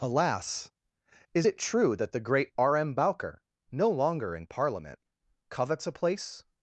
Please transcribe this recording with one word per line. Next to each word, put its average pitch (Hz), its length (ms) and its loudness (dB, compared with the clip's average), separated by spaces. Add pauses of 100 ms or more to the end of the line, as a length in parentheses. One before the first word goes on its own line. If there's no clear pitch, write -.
Alas! 127 680 -2 (600)
Is 170 160 2
it - 140 4
true 196 380 2
that 107 160 -2
the 123 80 -2
great 135 360 0
R 139 200 4
M 151 180 0
Bowker 143 480 -2 (300)
No 190 180 2
longer 135 460 0
in 82 100 -12
Parliament 95 540 -4 (500)
covets 151 380 -2
a 151 40 -6
place? - 520 -4 (180)